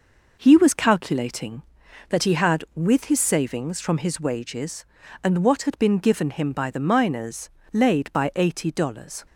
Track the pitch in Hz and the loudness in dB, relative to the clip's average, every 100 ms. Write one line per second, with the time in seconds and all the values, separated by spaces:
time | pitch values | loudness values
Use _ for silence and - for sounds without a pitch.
0 | _ _ _ _ 254 320 339 - 233 196 | _ _ _ _ 8 8 8 4 2 2
1 | - 135 120 - 113 117 _ _ _ - | 0 -4 -4 -8 -12 -12 _ _ _ -20
2 | - 185 196 165 185 160 - - 170 262 | -6 -2 0 2 2 0 -4 -4 2 2
3 | - 302 - 165 127 120 139 180 - 160 | 2 -2 0 0 -2 -6 -8 -8 -4 -2
4 | 170 156 151 120 120 120 156 - - _ | -4 -4 -6 -6 -8 -10 -10 -12 -20 _
5 | - - 190 175 208 277 285 - 220 196 | -20 -4 -2 2 2 0 -2 0 0 2
6 | 226 208 151 - 147 135 131 131 147 247 | 0 0 -2 -2 -4 -2 -6 -4 0 2
7 | 226 123 117 - - _ _ 214 254 156 | 2 -2 -8 -12 -18 _ _ 0 2 2
8 | 135 147 139 - 180 - 165 - 147 113 | -2 -4 -2 0 -2 -2 -6 -2 -4 -6
9 | - - - | -16 -18 -18